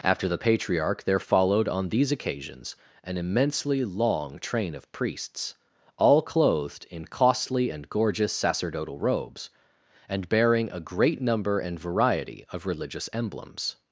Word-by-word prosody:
After 95 - +2
the 85 -1 -1
patriarch, 100 -8 +1
there 95 0 +2
followed, 100 +4 +3
on 95 0 -1
these 135 +7 +2
occasions, 70 - -5 0.3
an 90 0 -5
immensely 135 +8 +1
long 95 - -1
train 110 -9 -2
of 70 - -14
priests, - - -5 0.4
all 145 +2 +7
clothed 150 - +1
in 85 -3 -10
costly 125 +2 +2
and 75 0 -9
gorgeous 105 -1 +1
sacerdotal 70 - -2
robes, - - -2 0.6
and 95 -2 -4
bearing 115 +1 +4
a 90 - -8
great 90 - +1
number 105 -5 +1
and 90 -3 -5
variety 85 +2 0
of - - -8
religious - - -5
emblems. 115 -2 -5
100 Hz, 140 wpm, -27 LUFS, 85-120 Hz, 0.6 s, all